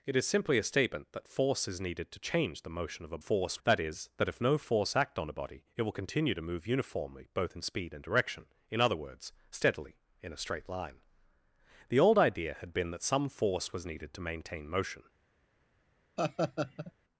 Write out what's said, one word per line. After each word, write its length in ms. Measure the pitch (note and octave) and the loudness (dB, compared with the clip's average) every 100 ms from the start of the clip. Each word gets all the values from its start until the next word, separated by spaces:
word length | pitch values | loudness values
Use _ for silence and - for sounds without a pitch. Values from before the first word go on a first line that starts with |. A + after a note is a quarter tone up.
It 100 | - | 2
is 100 | C3 | 0
simply 320 | - G#3 G3 B2 | 4 2 4 2
a 60 | |
statement 480 | - C#3 B2 D2+ - | 4 2 2 0 -8
that 160 | F#2+ _ | -12 _
force 400 | - C3+ C3 - | 2 2 2 -2
is 120 | F#2 | -2
needed 320 | F#2 E2+ E2 | -4 -4 -8
to 80 | - | -8
change 440 | - E3+ A#2+ C#2+ | -2 0 0 -4
the 80 | - | -8
motion 340 | E2 E2 - | -4 -4 -6
of 80 | D#2+ | -8
a 60 | D#2+ | -10
force; 420 | - G#2 F2 - | 0 2 2 0
that 160 | - G2+ | 2 4
is, 300 | D#2+ D#2+ - - | 2 -4 -14 -2
that 120 | F#2+ | -2
if 120 | - | 2
no 160 | A#2+ D3+ | 2 2
force 380 | - A2+ G2 | 2 2 4
act 240 | C3 C#3 - | 2 0 -2
on 100 | D#2 | -4
a 40 | |
body 320 | C#2+ C2+ C2+ _ - | -6 -8 -10 _ -4
it 60 | |
will 80 | A2 | -2
continue 420 | - F#2+ D3+ D#3 | -2 -4 0 0
to 80 | E2+ | 0
move 240 | D#2+ E2+ | -4 -6
uniformly 640 | G2+ C3+ - F#2 C#2+ C2+ - | 0 -2 0 -6 -6 -10 -6
both 200 | - F2+ | -2 -2
in 60 | F2 | -4
speed 320 | - G#2+ E2+ | -6 -6 -8
and 100 | D2+ | -10
direction 440 | D#2 A2 - - - _ _ | 0 0 0 -8 -14 _ _
in 100 | A2+ | 2
other 140 | B2 | 2
words, 380 | F2 C#2 C2+ - - _ | 2 -4 -12 -16 -18 _
steadily, 460 | - C#3+ - C#2 _ _ _ | 0 2 2 -10 _ _ _
in 120 | F2+ | -12
a 40 | D2 | -8
straight 300 | - E2+ E2 | -6 -6 -4
line. 340 | F#2 D#2+ C2 _ _ _ _ _ _ _ - - | -6 -6 -10 _ _ _ _ _ _ _ -20 0
The 100 | B2 | 6
old 180 | F#3 G#3 | 8 8
idea 380 | D3+ F#2 D#2+ D2+ | 6 2 -6 -6
had 140 | F2 | -4
been 160 | F#2 E2+ | -2 -2
that 140 | E2+ | -2
some 260 | - C#3 C#3+ | 0 2 0
force 420 | - G#2+ F2+ - | 2 2 2 -2
was 140 | F#2 | -6
needed 300 | F2+ D#2 D2+ | -8 -8 -10
to 60 | - | -8
maintain 460 | E2 E2 - E2+ D2 | -6 -6 -8 -10 -2
motion. 360 | F2+ F#2 - - _ _ _ _ _ _ _ _ _ _ - D#3 - D#3+ - C3+ - D#3+ _ _ | -2 -2 -6 -16 _ _ _ _ _ _ _ _ _ _ -2 -2 0 -2 0 -6 -6 -14 _ _